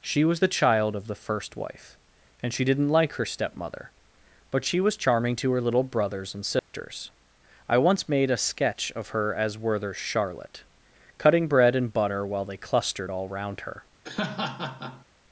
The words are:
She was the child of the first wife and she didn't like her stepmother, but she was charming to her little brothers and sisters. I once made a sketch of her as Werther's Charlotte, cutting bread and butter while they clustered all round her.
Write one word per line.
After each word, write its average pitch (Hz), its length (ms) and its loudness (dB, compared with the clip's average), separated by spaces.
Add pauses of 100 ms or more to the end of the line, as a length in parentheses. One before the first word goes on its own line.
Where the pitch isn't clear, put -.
She - 240 2
was 165 140 2
the 147 100 2
child 110 480 4
of 104 140 -8
the 104 60 -4
first - 420 -6
wife - 400 -10 (440)
and 120 120 -2
she 131 100 -2
didn't 135 260 4
like 156 240 4
her 120 120 -2
stepmother, - 680 -6 (580)
but 131 140 0
she - 160 0
was 202 160 2
charming 120 400 2
to 131 160 0
her 127 100 2
little 120 220 2
brothers 104 500 -2
and 101 120 -8
sisters. - 680 -6 (580)
I 120 100 6
once 180 280 4
made 135 240 2
a 123 60 2
sketch - 580 -2
of 113 140 -8
her 107 260 -2
as 107 240 -2
Werther's 104 380 -2
Charlotte, - 680 -4 (540)
cutting 165 320 4
bread 127 260 6
and 123 180 0
butter 101 320 0
while 98 200 -2
they 98 120 -8
clustered 98 540 -2
all 95 180 -4
round 98 340 -6
her. - 260 -12 (1400)